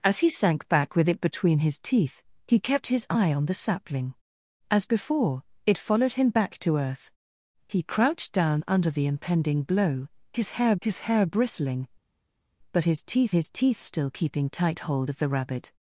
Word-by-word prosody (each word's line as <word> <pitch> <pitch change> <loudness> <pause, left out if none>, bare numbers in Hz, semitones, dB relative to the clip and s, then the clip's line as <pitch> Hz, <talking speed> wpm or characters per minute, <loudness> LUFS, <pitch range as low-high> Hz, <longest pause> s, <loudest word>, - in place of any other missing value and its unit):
As 195 0 +4
he 335 - +5
sank 175 - +2
back 145 -4 +2
with 165 -1 +4
it 175 - +1
between 170 -2 +2
his 150 -1 0
teeth, 210 - 0 0.2
he 235 - +5
kept 275 +4 0
his 250 -2 +1
eye 200 -8 +2
on 145 0 0
the 185 - -1
sapling. 150 - -1 0.6
As 205 -2 +4
before, 230 - -1 0.2
it 205 -3 +5
followed 230 +7 +1
him 260 -2 +2
back 220 -4 0
to 160 -3 +1
earth. 135 -2 -5 0.6
He 185 -3 -2
crouched 255 - 0
down 155 -5 +1
under 185 -2 +2
the 145 -2 -2
impending 150 +1 -1
blow, 145 -5 -1 0.3
his 230 -4 +1
hair 235 -2 +2
his 215 -4 -1
hair 225 -3 +2
bristling, 155 - 0 0.8
but 175 -2 +1
his 165 -3 +1
teeth 245 -7 +1
his 170 -3 +1
teeth 255 -3 +1
still 145 -4 0
keeping 145 -1 -3
tight 170 +2 -1
hold 140 -3 -2
of 140 - -6
the 150 -2 -1
rabbit. 130 -2 -4
170 Hz, 180 wpm, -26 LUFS, 145-220 Hz, 0.8 s, he